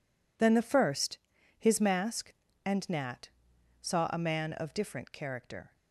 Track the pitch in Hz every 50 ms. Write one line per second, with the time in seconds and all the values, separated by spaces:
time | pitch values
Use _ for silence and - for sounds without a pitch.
0 | _ _ _ _ _ _ _ _ 226 226 226 233 226 - - 269 226 147 139 -
1 | - - - _ _ _ _ _ _ _ _ _ - 220 214 - 214 202 185 180
2 | 190 233 - - - - _ _ _ _ _ _ _ 196 196 196 - - 180 147
3 | 135 123 123 _ - - _ _ _ _ _ _ _ _ _ _ - - - 170
4 | 165 - - 170 170 165 160 160 156 160 - - 160 151 _ 208 208 - - 135
5 | - - - - 156 139 131 120 _ _ 117 90 - - _ _ _ _